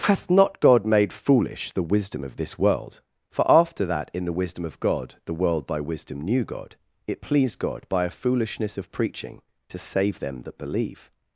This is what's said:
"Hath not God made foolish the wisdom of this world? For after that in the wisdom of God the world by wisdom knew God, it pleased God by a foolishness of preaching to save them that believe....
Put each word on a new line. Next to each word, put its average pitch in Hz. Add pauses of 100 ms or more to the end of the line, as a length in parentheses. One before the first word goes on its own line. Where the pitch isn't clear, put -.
"Hath -
not 190
God 123
made 107
foolish 90
the 92
wisdom 90
of 65
this -
world? 76 (300)
For -
after 160
that 82
in 90
the 87
wisdom 87
of 80
God 76 (100)
the 87
world 82
by 78
wisdom 76
knew 110
God, 50 (300)
it 104
pleased 139
God 65
by 90
a 87
foolishness 113
of -
preaching - (280)
to -
save 98
them 67
that -
believe.... 80 (240)